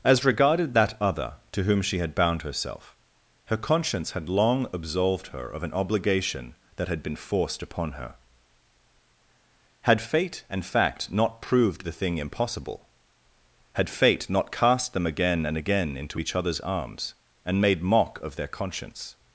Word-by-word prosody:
As 130 0 +6
regarded 140 +2 +4
that 110 -2 +5
other, 100 -2 -1 0.2
to 100 - -1
whom 100 0 +3
she 95 -1 0
had 80 -3 -3
bound 85 -2 +3
herself, 75 -3 -6 0.5
her 110 - -1
conscience 155 - 0
had 90 -2 -7
long 115 +7 +3
absolved 90 +2 -1
her - - -9
of - - -9
an - - -5
obligation 95 - 0 0.2
that 90 - -3
had 80 -3 -3
been 75 0 -5
forced - - -2
upon - - -5
her. - - -11 1.7
Had 115 -2 +6
fate 155 +10 -1
and 95 -2 -4
fact - - +1
not 115 +2 +1
proved 110 -9 +2
the 85 - -5
thing 85 +1 -2
impossible? 105 +10 -5 0.9
Had - - 0
fate - - +4
not - - 0
cast 125 +1 +3
them 90 -2 0
again 85 +1 +1
and 80 +1 -2
again 80 -4 0
into 75 +3 -6
each 80 - -3
other's 90 -3 0
arms 90 -8 -5 0.3
and 95 +2 +1
made 95 -5 +4
mock 110 +5 +3
of - - -8
their - - -5
conscience? - - -8
95 Hz, 160 wpm, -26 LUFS, 85-115 Hz, 1.7 s, As